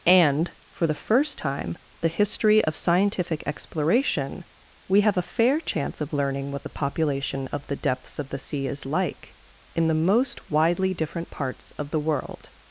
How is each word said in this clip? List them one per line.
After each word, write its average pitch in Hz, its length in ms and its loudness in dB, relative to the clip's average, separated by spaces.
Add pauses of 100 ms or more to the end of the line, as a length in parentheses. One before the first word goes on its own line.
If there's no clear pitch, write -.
And, 165 460 4 (180)
for - 180 -2
the 151 60 0
first 254 440 2
time 151 400 -4 (240)
the 170 60 2
history 214 580 2
of 156 100 -2
scientific 180 720 0
exploration, 151 960 -2 (440)
we 196 140 6
have 196 160 2
a 175 40 2
fair 254 380 0
chance 147 420 -4
of 147 120 -2
learning 139 380 -2
what 139 140 -8
the - 60 -8
population 139 840 -2
of 143 160 -4
the 139 100 -2
depths - 420 -4
of 135 100 -6
the 131 100 -6
sea 139 280 -4
is 143 180 -6
like 156 520 -4 (380)
in 165 120 2
the 160 80 2
most 190 560 0
widely 175 440 2
different 165 360 -4
parts - 420 -6
of 147 180 -6
the 156 80 0
world. - 520 -4 (200)